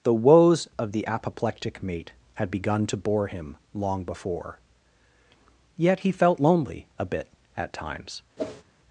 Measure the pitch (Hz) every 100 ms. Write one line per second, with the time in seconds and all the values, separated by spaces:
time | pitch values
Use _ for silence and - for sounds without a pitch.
0 | 120 113 120 165 170 165 - - 113 107
1 | 101 113 - - 113 - 110 - 92 85
2 | - _ _ - 101 101 104 107 107 107
3 | 107 104 101 92 73 69 _ 104 101 95
4 | 90 90 101 85 - - _ _ _ _
5 | _ _ _ _ _ _ _ - 170 190
6 | 190 185 175 180 147 175 131 85 - -
7 | 98 82 - _ _ - 85 - 78 69
8 | - - _ - - - _ _ _